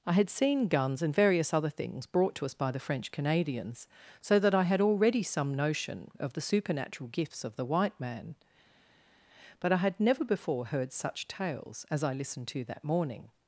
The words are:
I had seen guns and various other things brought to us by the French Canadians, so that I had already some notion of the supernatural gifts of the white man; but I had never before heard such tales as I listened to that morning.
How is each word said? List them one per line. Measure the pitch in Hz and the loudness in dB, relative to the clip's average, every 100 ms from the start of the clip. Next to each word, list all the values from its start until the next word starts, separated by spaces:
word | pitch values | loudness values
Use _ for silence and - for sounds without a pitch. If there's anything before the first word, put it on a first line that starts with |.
I | - | 4
had | 180 202 | 4 4
seen | - 277 285 214 | 2 2 2 2
guns | 147 131 135 | 2 2 0
and | 160 | 0
various | 147 202 180 151 | 4 6 4 2
other | 160 151 | 0 0
things | - 120 131 - | -4 -8 -8 -2
brought | 180 185 | 2 2
to | - | 0
us | 139 | -8
by | - 135 | -2 -2
the | 131 | -2
French | - 135 - | -4 -4 -4
Canadians, | - 143 165 151 120 101 120 - - - - | -2 0 2 0 -4 -6 -10 -16 -20 -20 -20
so | - 208 | 4 6
that | 202 | 6
I | 190 | 4
had | 175 190 | 4 4
already | 208 208 220 240 | 4 6 4 2
some | 185 - 139 | -2 -2 0
notion | 135 147 151 - 95 - - | 0 0 0 -4 -8 -10 -6
of | 135 | -6
the | - | -4
supernatural | - 208 202 151 - - 120 | 0 0 2 -2 -4 -8 -6
gifts | 143 156 - | -4 -4 -6
of | 117 | -8
the | 107 | -6
white | 127 165 202 - | -2 0 0 -2
man; | 123 117 165 - _ _ _ _ _ _ _ _ _ - - - | -8 -6 -12 -16 _ _ _ _ _ _ _ _ _ -20 -20 -6
but | 175 | 0
I | 185 | 2
had | 196 180 | 2 2
never | 220 262 | 2 2
before | 247 196 - 127 120 | 0 -2 0 -4 -2
heard | 147 131 | -4 -4
such | - - - - | -6 -8 -8 -12
tales | - 190 127 - - - | -6 -6 -6 -10 -16 -6
as | 151 | -2
I | 147 | -2
listened | 135 139 135 120 | -4 -8 -10 -8
to | 135 | -8
that | 117 - | -8 -8
morning. | 147 170 156 101 - _ | -4 -2 -2 -8 -16 _